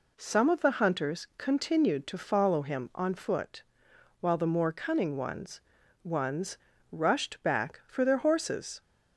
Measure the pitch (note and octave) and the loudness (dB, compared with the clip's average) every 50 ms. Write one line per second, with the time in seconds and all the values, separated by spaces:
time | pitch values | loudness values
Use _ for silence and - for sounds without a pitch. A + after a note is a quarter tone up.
0 | _ _ _ _ - - - G#3+ A#3 D4+ F4 - - C#4 - - A#3 F#3+ F3+ - | _ _ _ _ -12 0 2 4 4 4 2 4 2 0 2 4 2 2 2 0
1 | D#3+ C#3+ E3 - - _ _ - - C4+ C#4 C#4 - - E4 D#4+ D#4 A3 D3+ C#3 | -2 -4 -4 -6 -10 _ _ -8 -2 0 0 0 0 2 2 4 4 4 2 0
2 | - - - F3+ - - G#3+ G3+ G3 G3 F3 D3+ C#3 C#3 D3 C3 B2 - _ - | -4 -6 -10 -10 -4 0 2 4 4 4 2 2 0 -2 -4 -4 -4 -6 _ -4
3 | F3+ F#3 F#3 - - - F#3+ C#3 - _ - - _ _ _ _ _ _ - - | -4 -4 -4 -4 -2 -2 -2 -2 -2 _ -14 -20 _ _ _ _ _ _ -20 -20
4 | - _ _ _ - F3 E3+ D#3+ E3+ E3 E3 E3+ E3 D#3+ D#3+ - - - E4 D#4+ | -20 _ _ _ 0 0 2 2 2 0 2 2 0 0 -2 -4 -4 -2 0 0
5 | - - C#3+ C3+ B2+ - D#2+ E2+ - - - - _ _ _ _ _ _ _ _ | 0 0 -2 -4 -4 -4 -6 -8 -10 -12 -16 -20 _ _ _ _ _ _ _ _
6 | _ F3 E3 D3+ C3 C3 C#3 D#3+ F#3+ - - _ _ _ _ _ _ _ - D#3+ | _ -4 -2 -2 -2 -2 -2 -4 -6 -6 -10 _ _ _ _ _ _ _ -6 0
7 | D3 F3 A#3 C#4+ - - - - - E3 C#3 A2 A2 D3 - - _ _ - - | 2 2 2 2 -2 -8 -10 -4 -2 0 0 0 -2 -4 -8 -20 _ _ -2 0
8 | B3+ C4 C4+ C4 - D4+ D#4+ D#4+ - - - - - - - - _ _ _ _ | 2 2 2 4 4 2 2 2 0 -4 -6 -6 -6 -12 -16 -16 _ _ _ _
9 | _ _ _ | _ _ _